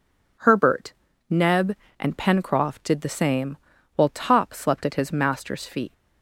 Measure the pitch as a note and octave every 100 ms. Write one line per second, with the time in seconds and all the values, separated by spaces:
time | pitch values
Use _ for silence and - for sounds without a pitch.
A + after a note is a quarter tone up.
0 | _ _ _ _ - G#3+ C3+ - - _
1 | _ _ _ E3+ E3+ F3+ F#3+ G#3 _ _
2 | C#3+ - - F#3 - C3+ D3 - - D3+
3 | D3 - D#3 C3 C3+ C#3+ _ _ _ -
4 | G3 - - B3 - - - C3+ D3 -
5 | C3+ D3 C#3 C3+ - C#3 - C3 A#2+ _
6 | _ _